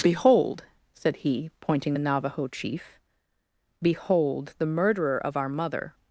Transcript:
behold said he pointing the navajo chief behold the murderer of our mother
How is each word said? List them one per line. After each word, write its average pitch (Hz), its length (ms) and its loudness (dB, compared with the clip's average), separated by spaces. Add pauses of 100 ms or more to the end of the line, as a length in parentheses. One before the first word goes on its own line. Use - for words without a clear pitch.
behold 175 600 6 (280)
said - 240 -2
he 143 420 -4
pointing 147 360 -2
the 143 60 -2
navajo 139 500 -2
chief - 500 -10 (840)
behold 156 760 -2
the 160 80 -4
murderer 160 540 -2
of 143 180 -8
our 135 120 -4
mother 147 480 -8 (140)